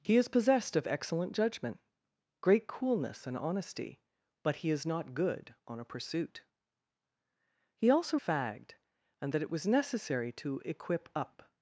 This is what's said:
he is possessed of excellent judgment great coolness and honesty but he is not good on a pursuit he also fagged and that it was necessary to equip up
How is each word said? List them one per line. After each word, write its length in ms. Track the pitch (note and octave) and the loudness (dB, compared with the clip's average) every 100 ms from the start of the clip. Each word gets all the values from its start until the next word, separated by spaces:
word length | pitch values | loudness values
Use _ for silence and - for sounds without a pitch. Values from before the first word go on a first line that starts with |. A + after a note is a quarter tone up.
he 140 | - A#3 | 6 4
is 100 | A#3+ | 6
possessed 480 | B3 A3 C4 - | 4 6 4 4
of 120 | D#3+ - | 0 0
excellent 460 | C#3+ - E3 F3+ | -4 -2 -2 -2
judgment 440 | F#3+ A3 - A#2+ - _ _ _ _ _ _ | 0 0 0 -8 -8 _ _ _ _ _ _
great 240 | F3+ A3 | 4 4
coolness 640 | - - C4 A3+ A#2+ A2 B2+ | 4 -4 0 2 0 -6 -6
and 100 | B2+ | -4
honesty 640 | D#3 G3 - - A#2+ C#3 _ _ _ _ | -2 -2 -4 -8 -10 -12 _ _ _ _
but 160 | D#3 C#3+ | -2 0
he 140 | D#3+ | 0
is 140 | D3+ | 0
not 280 | D#3+ E3 C#3 | -2 -4 -6
good 400 | B2+ F3+ - - - - | -4 -2 -4 -10 -20 -12
on 120 | A#2 | -12
a 60 | |
pursuit 560 | A#2+ B2 - D#3+ E3 - _ _ _ _ _ _ _ _ _ _ _ _ _ _ | -10 -10 -6 -4 -4 -10 _ _ _ _ _ _ _ _ _ _ _ _ _ _
he 140 | A3+ | 4
also 260 | D4+ E4+ | 4 2
fagged 600 | D4 - D3+ A#2+ G#2 - - _ _ _ _ | -2 0 -2 -2 -8 -16 -20 _ _ _ _
and 140 | C#3 | -2
that 80 | D3+ | -2
it 100 | D3 | -2
was 140 | D#3+ | -2
necessary 680 | F#3+ B3+ C#4 A#3 - C3 A#2+ | 2 2 0 -6 -2 -4 -4
to 280 | - D3 C3+ | -6 -6 -4
equip 460 | - D#3+ - E3+ - | -6 -10 -4 -4 -4
up 340 | D3+ C3 - _ _ | -8 -8 -10 _ _